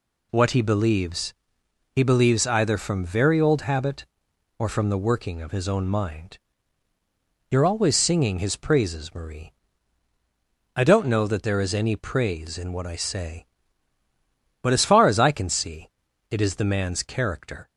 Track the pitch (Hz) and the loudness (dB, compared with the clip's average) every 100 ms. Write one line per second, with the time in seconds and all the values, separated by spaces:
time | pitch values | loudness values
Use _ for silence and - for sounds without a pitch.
0 | _ _ _ 117 120 131 107 104 113 104 | _ _ _ 0 2 2 0 2 2 0
1 | 87 85 - _ _ _ _ _ _ - | -2 -6 -10 _ _ _ _ _ _ -2
2 | 127 123 120 113 123 113 110 104 - 98 | 2 4 4 4 2 0 0 -2 -2 -4
3 | 90 107 139 160 156 151 - 135 139 139 | -2 2 2 4 2 2 0 -2 -2 -6
4 | - _ _ _ _ _ 107 - 107 98 | -16 _ _ _ _ _ -4 0 0 0
5 | 107 120 - 85 82 101 90 98 92 101 | 0 -2 -4 -10 -6 -6 -2 -2 0 -2
6 | 92 76 87 - _ _ _ _ _ _ | -4 -8 -18 -20 _ _ _ _ _ _
7 | _ _ _ _ _ 131 160 220 185 - | _ _ _ _ _ 2 2 4 2 2
8 | - 170 120 92 98 - - 147 95 80 | 2 2 2 0 -4 -6 2 2 2 -6
9 | 78 87 82 78 85 _ _ _ _ _ | -12 -12 -12 -14 -18 _ _ _ _ _
10 | _ _ _ _ _ _ _ - 127 220 | _ _ _ _ _ _ _ 0 4 4
11 | 143 113 104 104 110 101 98 104 113 104 | 4 0 0 -2 0 -2 0 -2 -2 -4
12 | - 135 113 82 80 87 90 90 87 85 | -4 -2 -2 -4 -10 -10 -8 -8 -8 -8
13 | - 101 82 82 _ _ _ _ _ _ | -8 -6 -8 -12 _ _ _ _ _ _
14 | _ _ _ _ _ _ 123 127 - 208 | _ _ _ _ _ _ -2 0 4 6
15 | 196 101 135 147 90 - 82 80 - _ | 6 4 2 2 -4 -4 -6 -12 -20 _
16 | _ _ _ 110 101 - 101 98 92 87 | _ _ _ -2 -2 0 -2 0 -2 -6
17 | - - 120 82 - 73 - | -6 -4 -4 -4 -12 -18 -18